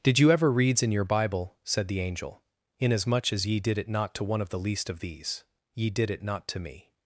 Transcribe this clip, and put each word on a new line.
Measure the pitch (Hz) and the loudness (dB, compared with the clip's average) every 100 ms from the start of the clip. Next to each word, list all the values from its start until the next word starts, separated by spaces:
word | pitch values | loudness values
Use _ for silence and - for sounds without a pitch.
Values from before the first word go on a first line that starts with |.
"Did | 135 131 | 4 6
you | 147 | 6
ever | 165 160 | 6 4
reads | 123 127 123 | 4 4 2
in | 117 | 2
your | 104 | 2
Bible, | 95 107 110 92 90 _ | 2 2 2 -2 -6 _
said | - - 98 | -4 -4 -2
the | 95 | -2
angel, | 92 90 69 - _ _ _ _ | -2 -4 -8 -12 _ _ _ _
'Inasmuch | 123 113 120 120 - | 0 0 0 0 0
as | 101 | -2
ye | 98 107 | 0 0
did | 110 104 | 0 -2
it | 98 | -2
not | 107 104 | -4 -4
to | - | -6
one | 101 110 | -4 -2
of | 95 | -2
the | 92 | -4
least | 101 101 - | -4 -4 -6
of | 82 | -8
these, | 90 76 76 - _ _ _ | -10 -8 -10 -10 _ _ _
ye | - 110 | -4 -2
did | 101 110 | 0 -2
it | 98 | -2
not | 104 98 - | -6 -6 -8
to | 92 | -10
Me?'" | 85 71 _ _ | -10 -14 _ _